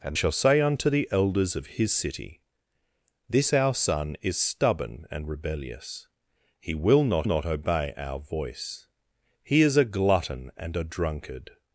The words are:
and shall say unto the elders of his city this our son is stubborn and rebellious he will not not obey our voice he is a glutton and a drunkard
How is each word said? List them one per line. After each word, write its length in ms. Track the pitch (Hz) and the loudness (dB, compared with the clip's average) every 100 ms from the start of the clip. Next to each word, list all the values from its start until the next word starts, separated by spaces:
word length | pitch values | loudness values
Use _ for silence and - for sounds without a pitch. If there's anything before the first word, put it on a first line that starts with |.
and 160 | 71 | -4
shall 180 | 76 85 | 0 0
say 280 | - 135 147 | 2 4 4
unto 300 | 147 147 147 | 2 2 0
the 180 | 143 - | 0 2
elders 460 | 98 98 98 95 78 | 2 2 2 0 -2
of 100 | - | -6
his 280 | - 110 | -2 0
city 480 | - 76 - 50 - _ _ _ _ _ _ _ _ _ | 0 -2 -8 -14 -16 _ _ _ _ _ _ _ _ _
this 240 | 123 143 | 0 4
our 220 | 139 135 | 2 2
son 420 | 127 - 78 73 78 | 2 0 0 -2 -4
is 140 | 92 85 | -4 -2
stubborn 680 | - - 131 85 57 60 - | -2 2 0 0 -4 -8 -10
and 180 | 78 76 | -8 -6
rebellious 800 | 76 78 76 65 58 - - - _ _ _ _ _ | -6 -4 -6 -8 -12 -14 -16 -18 _ _ _ _ _
he 140 | - | -6
will 300 | 78 85 143 | -2 4 4
not 240 | 139 82 | 4 0
not 240 | 78 80 82 | 2 0 0
obey 480 | 78 78 82 73 - | -4 -2 -2 -2 -6
our 240 | 71 67 | -8 -8
voice 680 | 71 80 67 - - - _ _ _ _ _ _ | -6 -6 -6 -8 -12 -14 _ _ _ _ _ _
he 200 | - 147 | 2 4
is 140 | 151 139 | 6 6
a 80 | |
glutton 680 | 120 98 98 95 76 64 64 - | 2 2 4 4 0 -10 -10 -10
and 200 | 82 85 | -6 -4
a 80 | |
drunkard 680 | 80 - 80 76 - 64 - _ _ | -4 -2 -2 -2 -8 -12 -14 _ _